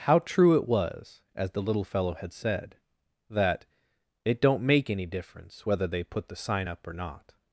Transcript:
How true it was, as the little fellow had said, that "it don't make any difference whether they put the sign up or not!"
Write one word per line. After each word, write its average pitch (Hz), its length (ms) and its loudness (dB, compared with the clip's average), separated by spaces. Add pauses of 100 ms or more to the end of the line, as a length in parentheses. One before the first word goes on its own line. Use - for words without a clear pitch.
How 151 120 6
true 170 380 6
it - 120 0
was, - 540 -4 (140)
as 95 160 -4
the 104 100 -4
little 104 220 -2
fellow 92 320 -2
had - 180 -12
said, - 440 -6 (520)
that 101 380 0 (580)
"it 120 160 0
don't 135 240 2
make 139 260 2
any 98 160 -4
difference 87 640 -10
whether 95 220 0
they 87 160 -4
put - 260 -8
the - 60 -12
sign 95 340 -4
up 87 220 -10
or 85 40 -12
not!" 85 440 -12 (160)